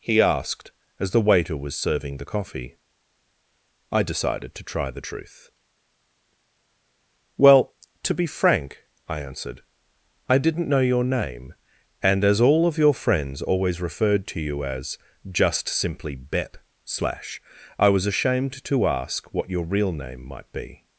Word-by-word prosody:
he 110 -1 +2
asked, - - +1 0.3
as 95 -1 -2
the 115 - +4
waiter 90 -6 +4
was 70 -1 -6
serving 70 -1 -2
the 70 - -10
coffee. 75 - -7 1.1
I - - +3
decided - - -3
to - - -10
try - - -4
the - - -10
truth. - - -11 1.9
"Well, 140 -1 +8 0.3
to - - +1
be 175 - 0
frank," 70 - +1 0.2
I 75 -1 -4
answered, 65 -3 -9 0.7
"I 130 - +6
didn't 165 +3 0
know 140 -1 +4
your 125 -1 +3
name, 65 - -3 0.5
and 95 +1 +3
as 100 +2 +4
all 150 +7 +6
of 165 -2 0
your 150 -2 +6
friends 70 - -1
always 95 -2 0
referred 95 +4 0
to 85 - -5
you 75 -2 -4
as 65 -1 -5 0.3
just 90 - +2
simply 75 -3 -2
'Bep/ 65 +2 -5 0.3
slash - - -4 0.4
I 105 - +6
was 95 -2 +3
ashamed 130 +6 0
to 135 -3 +1
ask 65 - -3
what - - -3
your 90 -2 -2
real 100 +2 0
name 65 -4 -10
might 70 -1 -13
be." - - -10
95 Hz, 150 wpm, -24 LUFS, -, 1.9 s, Well